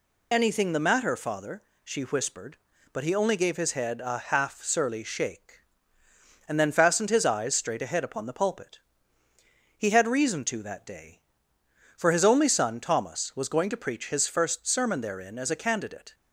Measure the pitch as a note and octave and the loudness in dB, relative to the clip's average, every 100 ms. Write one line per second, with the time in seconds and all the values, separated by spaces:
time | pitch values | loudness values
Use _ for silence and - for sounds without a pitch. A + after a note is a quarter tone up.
0 | _ _ _ A#3 A#3 G3 F#3+ D#3 D#3+ B3 | _ _ _ 2 2 2 0 2 4 2
1 | A3 B2 B2 G2+ G2+ F#3+ _ _ - D3 | 2 -2 -4 -6 -8 -14 _ _ -10 -8
2 | C3 C#3+ - - A2 D3+ _ _ _ C3 | -2 -2 -2 -8 -18 -18 _ _ _ -6
3 | D3+ G3 G#3+ G3+ F3+ E3 E3 C#3+ A#2 A#2 | -2 0 2 2 0 0 -2 -2 -4 -4
4 | B2 A#2+ - C#3+ C#3 - - F3 C3+ A2+ | -4 -6 0 0 0 -6 -4 0 0 -2
5 | A2+ - C3 - _ - _ _ _ _ | -8 -4 -4 -4 _ -20 _ _ _ _
6 | _ _ _ _ - D3+ D3+ D3 E3 E3+ | _ _ _ _ -4 2 4 6 6 4
7 | G#3 A3+ D3 G#2+ A#2 - - A2+ C3 E3+ | 2 2 2 0 -2 -4 -4 -6 -2 -2
8 | C3 A#2 A2 - G3 - - - _ _ | -4 -8 -8 -2 -2 -2 -18 -20 _ _
9 | _ _ _ _ _ _ _ _ G#3 A3+ | _ _ _ _ _ _ _ _ 4 6
10 | A3+ C4 D4 E3+ A#2+ A2+ G#2 F#2+ - F2 | 6 2 2 0 -4 -6 -8 -12 -12 -16
11 | D#2+ E2+ _ _ _ _ _ _ _ - | -18 -20 _ _ _ _ _ _ _ 0
12 | F3 E3+ G3 C4 D4+ - B2 A#2 - D#3 | 2 6 6 6 4 2 0 -2 0 0
13 | F2+ - - - C3 D#3 G3 A3+ - A2+ | 0 -8 -8 -6 -2 0 0 -4 -6 -8
14 | - D3 - - D#3+ - - - B3 E3 | -6 -2 0 0 0 -2 -2 -2 0 -2
15 | A2 F#2+ F#2 A#2 C3 D#3 A3+ A3 A#2+ D2+ | -4 -6 -10 -8 -4 -4 -2 -2 -4 -12
16 | - _ _ | -20 _ _